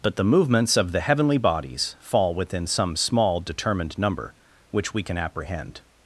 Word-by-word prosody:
But - - -1
the - - -1
movements 115 - +4
of 90 -4 +2
the 95 - 0
heavenly 145 0 +3
bodies 80 - -1
fall 90 -3 +1
within 90 0 -5
some 90 -1 0
small 110 0 +2
determined 85 0 -4
number, 100 -2 -3 0.4
which - - -2
we 110 -2 -2
can 90 0 -6
apprehend. 85 -2 -7
95 Hz, 170 wpm, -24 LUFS, 85-115 Hz, 0.4 s, movements